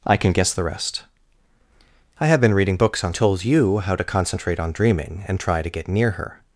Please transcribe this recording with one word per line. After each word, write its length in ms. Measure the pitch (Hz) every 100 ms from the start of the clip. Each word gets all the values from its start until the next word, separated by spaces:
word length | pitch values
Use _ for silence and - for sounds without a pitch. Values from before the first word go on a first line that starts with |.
"I 120 | - 104
can 140 | 98
guess 220 | 90 90
the 100 | -
rest. 400 | 85 - - - - _ _ _ _ _ _ _ _ _ _ _
I 80 | 156
have 140 | 156
been 140 | 117
reading 220 | 98 98 92
books 260 | 113 -
on 100 | 92
told 340 | - 110 95
you 340 | 107 156 104 104
how 180 | 98 92
to 80 |
concentrate 560 | 90 98 90 92 - 85
on 120 | 82
dreaming 520 | 78 113 90 - 87 98
and 140 | 95
try 220 | - 82
to 80 | 82
get 180 | 82 80
near 240 | 98 117
her. 280 | 95 - - _